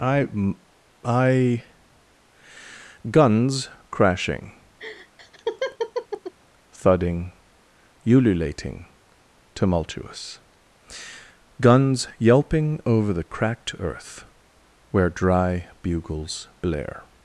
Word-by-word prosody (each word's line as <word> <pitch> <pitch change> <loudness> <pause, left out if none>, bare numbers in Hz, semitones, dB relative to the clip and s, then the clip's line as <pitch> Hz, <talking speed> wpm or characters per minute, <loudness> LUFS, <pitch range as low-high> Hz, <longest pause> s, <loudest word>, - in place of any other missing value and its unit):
I 135 +3 +2 0.8
I 125 0 +2 1.5
Guns 130 0 +4 0.2
crashing, - - 0 2.1
Thudding, 90 -1 +1 0.7
Ululating, 110 -9 +2 0.7
Tumultuous. 85 -5 -4 1.2
Guns 130 0 +6
yelping 150 +7 +3
over 110 -4 +2
the 85 -2 -5
cracked 110 +7 -4
earth, - - -9 0.7
Where 90 -3 +2
dry 90 0 0
bugles 80 0 -6
blare. 80 -5 -6
110 Hz, 60 wpm, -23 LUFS, 90-130 Hz, 2.1 s, Guns